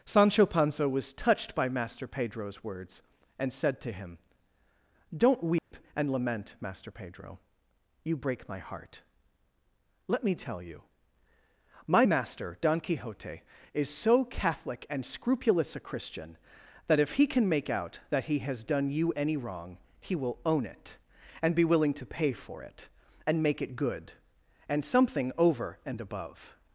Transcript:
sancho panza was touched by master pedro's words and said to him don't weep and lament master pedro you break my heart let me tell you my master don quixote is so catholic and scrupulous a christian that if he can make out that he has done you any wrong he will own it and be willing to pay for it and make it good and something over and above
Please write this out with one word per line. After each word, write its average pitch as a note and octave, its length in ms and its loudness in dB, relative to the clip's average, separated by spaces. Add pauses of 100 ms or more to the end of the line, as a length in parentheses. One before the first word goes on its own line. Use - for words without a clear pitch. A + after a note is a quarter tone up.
sancho G#3 400 6
panza D3 440 2
was C3+ 240 -2
touched - 400 0
by C3+ 160 0
master B2 380 -4
pedro's A2 560 -6
words F#2 380 -10 (360)
and C3 160 -2
said C#3 280 0
to B2 100 -6
him F2 260 -10 (1000)
don't A#3+ 280 4
weep E3 340 -2 (180)
and D3 160 2
lament B2 480 -2
master G2 320 -10
pedro F#2 480 -14 (640)
you D#3+ 140 -2
break B2+ 320 -4
my F#2+ 80 -6
heart - 460 -12 (1040)
let G#3+ 160 0
me F#3+ 100 2
tell G#2 280 -8
you E2 220 -14 (1000)
my G3+ 200 6
master B2 580 0
don D#3+ 220 2
quixote G#2+ 600 -6 (300)
is C#3+ 180 -2
so A#3+ 360 4
catholic D#3 640 -4
and C#3 160 -4
scrupulous G#3+ 680 0
a - 40 -6
christian E2 560 -10 (520)
that D3 120 4
if D3 140 2
he C#4+ 120 6
can B3 220 2
make D3+ 220 0
out F#2 300 -4 (100)
that C3+ 160 0
he D3 140 0
has A#2 260 -4
done C#3 240 0
you D#3+ 220 0
any D3+ 260 -2
wrong F#2 400 -8 (220)
he - 160 -4
will B2+ 280 -2
own D#3 220 2
it - 320 -14 (440)
and D#3+ 140 2
be E3+ 80 6
willing D#3 300 4
to - 120 -8
pay D3 280 0
for - 280 -12
it - 280 -18 (360)
and D#3+ 160 2
make D3+ 200 2
it B2 160 -6
good G2 340 -2 (560)
and D3 160 0
something D#3 540 4
over A#2+ 480 2
and A#2 160 -6
above F#2+ 560 -10 (160)